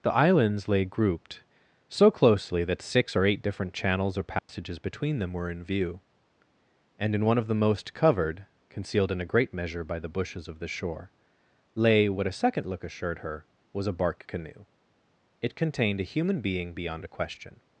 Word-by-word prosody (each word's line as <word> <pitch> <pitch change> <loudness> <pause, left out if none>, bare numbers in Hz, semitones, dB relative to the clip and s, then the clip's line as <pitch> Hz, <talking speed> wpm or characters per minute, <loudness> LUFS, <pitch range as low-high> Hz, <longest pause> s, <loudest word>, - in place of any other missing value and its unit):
The - - +2
islands 115 - +5
lay 100 -2 +3
grouped 95 -3 -2 0.4
so 205 +1 +8
closely, 95 - +4
that 90 0 -2
six 125 -1 +1
or 90 - +5
eight 100 0 +2
different 100 -2 -4
channels 95 0 0
or 95 - -1
passages 85 -1 -7
between 145 - -3
them 90 -3 -4
were 85 -1 -4
in 85 0 -9
view; 90 -1 -3 1.0
and 105 +1 -1
in 105 +1 +1
one 115 +2 +5
of 120 -2 +1
the 110 -1 0
most 105 -2 +1
covered, 100 - +2 0.2
concealed 100 -1 -1
in 90 -1 -2
a 90 - -6
great 115 +8 +2
measure 85 -1 -5
by 85 +1 -6
the 85 - -9
bushes 90 0 -6
of 80 - -12
the 85 0 -8
shore, 85 +3 -6 0.6
lay 110 -2 +6
what 100 0 -2
a 95 - -1
second 245 - 0
look 95 -1 -7
assured 85 -2 -6
her 75 -1 -9 0.3
was 100 0 -4
a 105 - -1
bark 85 -1 -2
canoe. 85 -3 -10 0.8
It - - -3
contained 125 -11 0
a 95 -2 -5
human 175 +2 0
being 90 -4 -3
beyond 85 -2 -7
a - - -15
question. - - -8
95 Hz, 190 wpm, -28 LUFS, 85-105 Hz, 1.0 s, so